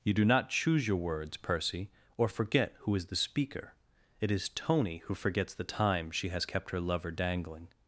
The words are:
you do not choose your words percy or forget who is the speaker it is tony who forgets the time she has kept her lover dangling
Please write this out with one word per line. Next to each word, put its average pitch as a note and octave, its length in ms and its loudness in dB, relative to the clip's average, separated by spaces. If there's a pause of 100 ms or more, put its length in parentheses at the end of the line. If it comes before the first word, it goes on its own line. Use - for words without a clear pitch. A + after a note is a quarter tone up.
you G#2 100 2
do G#2 120 6
not B2+ 240 4
choose D#3 380 2
your G2+ 100 2
words D#2+ 400 -4
percy F2 540 -2 (260)
or A#2 100 4
forget A2+ 540 0
who G#2 140 2
is F2+ 120 -2
the - 80 -8
speaker - 600 -4 (440)
it G#2 120 0
is G2 180 0
tony A2+ 560 0
who G2 100 -2
forgets F#2+ 400 -2
the - 80 -6
time F2+ 480 0
she - 180 -4
has E2+ 160 -2
kept - 280 -4
her F2+ 100 -2
lover F2 300 0
dangling E2+ 580 -4 (180)